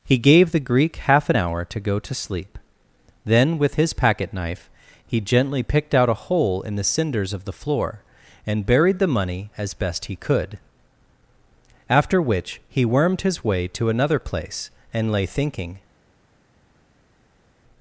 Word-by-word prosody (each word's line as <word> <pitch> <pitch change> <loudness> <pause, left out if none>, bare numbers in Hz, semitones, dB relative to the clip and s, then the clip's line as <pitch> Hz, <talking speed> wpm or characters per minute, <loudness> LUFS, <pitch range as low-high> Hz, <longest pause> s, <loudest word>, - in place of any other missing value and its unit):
He 135 - +3
gave 160 +8 +7
the 165 - +2
Greek 135 +4 +1
half 145 +1 +3
an - - +4
hour 85 -1 -1
to 110 +5 -8
go 100 0 -2
to 130 - -8
sleep, 95 -4 -7 0.7
then 130 +9 +4
with 145 -1 +1
his 155 +1 +2
packet 105 -6 +1
knife 85 -2 -7 0.4
he 115 - -2
gently 125 +5 +1
picked 150 +3 -1
out 125 -3 +5
a 110 -2 -2
hole 130 - 0
in 105 -2 -7
the 100 - -3
cinders 115 -7 0
of 95 -1 -8
the 95 - -8
floor 140 -7 -4 0.5
and 105 -1 -2
buried 175 +10 +4
the 195 - +3
money 100 - -3
as 100 -2 -6
best 90 -2 -4
he - - -8
could. - - -2 1.3
After 145 +8 +4
which 100 - -3
he 130 -3 +1
wormed 150 +12 +2
his 190 -3 -1
way 95 -5 -1
to 115 +5 -3
another 140 +6 +1
place, - - -7 0.2
and 110 -1 -1
lay 100 -3 0
thinking. 95 - -5
115 Hz, 160 wpm, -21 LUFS, 100-145 Hz, 1.3 s, gave